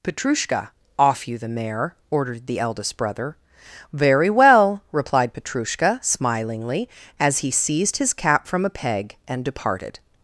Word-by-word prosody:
Petrushka, 275 Hz, -, -2 dB, 0.3 s
off 140 Hz, -1 st, +3 dB
you 120 Hz, 0 st, -7 dB
the 115 Hz, -, -10 dB
mare," 115 Hz, +6 st, -5 dB, 0.2 s
ordered 125 Hz, -5 st, -3 dB
the 120 Hz, -, -4 dB
eldest 115 Hz, -3 st, -4 dB
brother." 115 Hz, +8 st, -5 dB, 0.6 s
Very 145 Hz, +5 st, +4 dB
well," 215 Hz, -5 st, +7 dB
replied 135 Hz, -4 st, 0 dB
Petrushka 135 Hz, -, -2 dB
smilingly 115 Hz, -, -2 dB, 0.3 s
as 145 Hz, -1 st, +3 dB
he 140 Hz, -, -4 dB
seized 155 Hz, +9 st, +1 dB
his 275 Hz, -3 st, +2 dB
cap 150 Hz, -4 st, +1 dB
from 185 Hz, +1 st, -1 dB
a 200 Hz, -, 0 dB
peg 105 Hz, -, -6 dB
and 125 Hz, 0 st, -6 dB
departed. 140 Hz, -1 st, -6 dB
140 Hz, 140 wpm, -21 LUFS, 115-180 Hz, 0.6 s, well